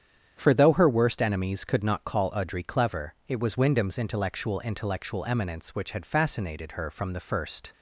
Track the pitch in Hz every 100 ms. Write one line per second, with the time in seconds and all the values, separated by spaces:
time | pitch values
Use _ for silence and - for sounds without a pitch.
0 | _ _ _ - 151 127 151 160 165 113
1 | 117 - 110 98 92 95 - 110 107 101
2 | - 107 95 104 92 92 - 139 120 85
3 | 73 _ - 123 113 - 135 127 98 -
4 | 113 107 95 - 117 95 117 101 104 92
5 | - 101 98 123 92 82 - 107 95 101
6 | - 151 156 - 90 78 78 - 78 -
7 | 95 87 - 95 76 - - _